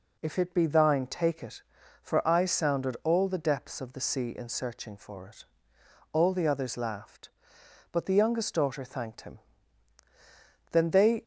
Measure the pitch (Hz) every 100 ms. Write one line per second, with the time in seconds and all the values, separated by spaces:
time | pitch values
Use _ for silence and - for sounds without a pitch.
0 | _ _ 160 - 180 180 165 156 156 143
1 | 131 - 165 - 113 - _ _ - _
2 | - 156 160 170 185 - 151 139 131 123
3 | 160 175 196 180 156 139 - - 127 131
4 | - 135 120 - 120 - 127 113 110 101
5 | - 98 98 - - _ _ _ _ -
6 | _ 156 180 185 156 139 127 - 117 104
7 | 104 - - _ _ - - - _ 175
8 | 175 190 220 233 214 - 139 135 127 139
9 | 113 - - 67 _ _ _ _ _ _
10 | _ _ - - - _ _ 170 165 185
11 | 214 233